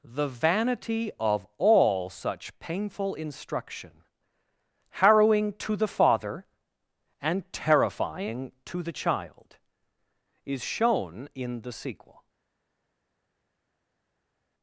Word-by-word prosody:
The 145 +2 -3
vanity 225 - 0
of 105 -3 0
all 105 - +5
such 90 - -7
painful 195 +2 -4
instruction, 150 -3 -8 0.9
harrowing 210 +1 +6
to 215 - -2
the 215 0 0
father - - +2 0.7
and 170 +5 -2
terrifying 145 - 0
to 180 - -6
the 170 0 -6
child, - - -4 0.9
is 135 -3 -5
shown 140 - 0
in 125 -3 -6
the 125 - -8
sequel. - - -11
160 Hz, 85 wpm, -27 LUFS, 125-210 Hz, 0.9 s, harrowing